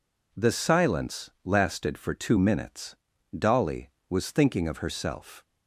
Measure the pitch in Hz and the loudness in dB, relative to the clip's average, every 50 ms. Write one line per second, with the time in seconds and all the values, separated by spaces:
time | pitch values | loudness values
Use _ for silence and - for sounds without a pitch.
0 | _ _ _ _ _ _ _ 95 110 117 107 - - - 262 - 180 139 90 71 | _ _ _ _ _ _ _ 0 2 2 2 2 0 2 4 4 4 2 2 0
1 | 65 62 - - - - _ _ _ 92 95 104 95 87 - - - 76 71 - | -2 -4 -8 -12 -16 -18 _ _ _ 0 2 2 2 0 -2 -4 -6 -6 -6 -4
2 | - - 78 _ - - 123 92 92 104 104 71 64 - _ - - - - _ | -6 -8 -8 _ 0 2 4 4 6 4 2 0 -4 -10 _ -16 -18 -18 -18 _
3 | _ _ _ _ _ _ - 80 90 107 120 131 104 78 67 62 64 _ _ _ | _ _ _ _ _ _ -8 0 2 2 2 2 2 0 -4 -6 -10 _ _ _
4 | _ _ 87 95 - - - - 147 131 - 104 85 80 78 - - 80 - - | _ _ -2 -2 -2 -2 2 2 2 2 2 0 -2 -2 -4 -4 -6 -8 -6 -6
5 | - 90 64 - - - - - _ _ _ _ _ | -6 -8 -8 -8 -14 -20 -20 -20 _ _ _ _ _